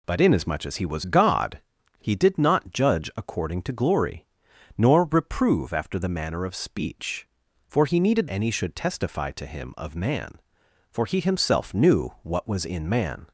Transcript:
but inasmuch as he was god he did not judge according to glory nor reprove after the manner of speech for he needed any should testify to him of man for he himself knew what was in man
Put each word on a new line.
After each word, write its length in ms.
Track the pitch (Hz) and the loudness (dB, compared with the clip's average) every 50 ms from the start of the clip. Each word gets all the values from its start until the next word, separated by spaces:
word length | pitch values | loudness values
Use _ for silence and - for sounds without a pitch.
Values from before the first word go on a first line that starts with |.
| _ | _
but 160 | - 87 - | -4 0 4
inasmuch 440 | 175 196 127 85 - 82 78 73 - | 4 4 4 4 2 -2 -4 -4 -6
as 120 | - - | -8 -6
he 80 | - 95 | -4 -4
was 200 | 80 73 76 76 | -4 -4 -6 -4
god 580 | 92 - 170 214 208 92 50 53 - - - _ _ _ _ _ _ _ _ | 2 2 4 4 4 2 0 -2 -4 -8 -14 _ _ _ _ _ _ _ _
he 160 | _ 110 104 | _ -2 0
did 240 | 95 180 196 190 - | 4 4 4 4 4
not 340 | 147 151 180 - _ 90 - | 2 4 4 2 _ -6 -2
judge 380 | - 131 139 98 82 78 - _ | 2 2 2 2 2 -2 -6 _
according 460 | - - - - 90 82 78 85 90 - | -10 -10 -6 -6 -4 -4 -2 -4 -4 -4
to 100 | - 123 | -6 -2
glory 540 | 113 120 156 196 160 90 - - 87 _ _ _ _ _ _ _ - - _ - | 0 0 2 2 2 0 -2 -4 -12 _ _ _ _ _ _ _ -20 -20 _ 0
nor 300 | - 110 123 143 170 180 | 4 6 8 8 6 6
reprove 680 | 147 156 165 - _ - - 254 240 143 82 67 - - | 4 2 0 0 _ -4 0 2 2 2 0 0 -2 -4
after 260 | 78 78 - - 92 | -4 -4 -4 -6 -4
the 100 | 90 92 | -2 -2
manner 360 | 90 80 78 80 82 85 92 | -4 -4 -4 -6 -4 -4 -6
of 100 | 92 90 | -6 -6
speech 720 | - - - _ 104 78 - - _ - - - - - _ _ _ _ _ _ _ _ | -10 -12 -10 _ -6 -6 -6 -6 _ -10 -10 -10 -10 -12 _ _ _ _ _ _ _ _
for 180 | _ - 143 151 139 | _ 2 2 2 4
he 80 | 170 175 | 4 2
needed 320 | 180 208 226 226 185 127 | 4 4 2 2 0 -2
any 220 | 95 98 110 113 | -2 -2 -2 -2
should 240 | 110 - 101 85 - | 0 -2 -4 -4 -6
testify 560 | - - 180 - - - 87 - - 71 69 | -4 -6 -6 -2 -2 -6 -4 -4 -6 -6 -6
to 140 | - - - | -8 -10 -12
him 280 | 69 73 73 64 64 - | -10 -10 -10 -10 -12 -10
of 180 | - - - 73 | -10 -12 -8 -6
man 400 | 85 92 127 156 104 - - - - _ _ _ _ _ _ _ _ _ _ | -4 -4 -2 -4 -4 -8 -10 -16 -20 _ _ _ _ _ _ _ _ _ _
for 140 | _ - 117 | _ -4 -2
he 140 | - - 185 | -2 -2 0
himself 540 | - 190 190 175 - - - 65 - - - | 0 0 0 0 2 2 0 0 0 -4 0
knew 400 | 92 127 180 139 82 64 - - _ _ | 4 6 6 6 4 2 -4 -10 _ _
what 240 | 80 85 87 - | -4 -4 -4 -2
was 180 | - 104 95 82 | -2 -4 -4 -4
in 220 | - 90 85 78 | -4 -6 -6 -2
man 400 | - 220 240 202 - - - 90 _ | -2 -2 -2 -2 -4 -6 -10 -12 _